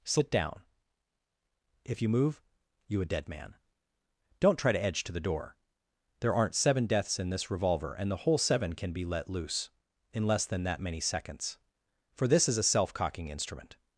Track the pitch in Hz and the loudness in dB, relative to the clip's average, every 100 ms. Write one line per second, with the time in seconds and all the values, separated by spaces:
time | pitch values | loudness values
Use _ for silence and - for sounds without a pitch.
0 | - - 143 107 78 - _ _ _ _ | 0 0 2 0 0 -6 _ _ _ _
1 | _ _ _ _ _ _ _ _ - 117 | _ _ _ _ _ _ _ _ -8 -2
2 | 110 117 147 147 _ _ _ _ _ 104 | 2 4 2 -2 _ _ _ _ _ -2
3 | 82 82 73 76 50 - _ _ _ _ | 0 -4 -4 -12 -12 -18 _ _ _ _
4 | _ _ _ _ 185 185 135 95 101 - | _ _ _ _ 4 4 2 2 0 -2
5 | - 85 85 78 - - _ _ _ _ | -4 -4 -2 -2 -6 -16 _ _ _ _
6 | _ _ 117 104 107 - 147 135 110 107 | _ _ 0 2 2 2 2 2 2 0
7 | - - 90 92 - 92 92 82 76 - | 0 -4 -2 -2 -2 0 2 2 0 -4
8 | 98 95 - 156 - 127 92 85 92 85 | -2 0 2 2 2 2 0 -4 -6 -4
9 | 87 85 - 92 80 - - _ _ _ | -2 -4 -2 -4 -4 -6 -6 _ _ _
10 | _ 117 107 107 - 92 90 85 92 82 | _ -2 0 0 0 -2 -2 -4 -4 -4
11 | - 85 - 73 - - _ _ _ _ | -4 -4 -6 -10 -10 -10 _ _ _ _
12 | _ - 127 165 156 110 104 113 92 - | _ -4 2 4 4 2 2 2 0 -2
13 | 85 - 78 73 - 69 - - _ | -4 -4 -8 -8 -8 -10 -16 -20 _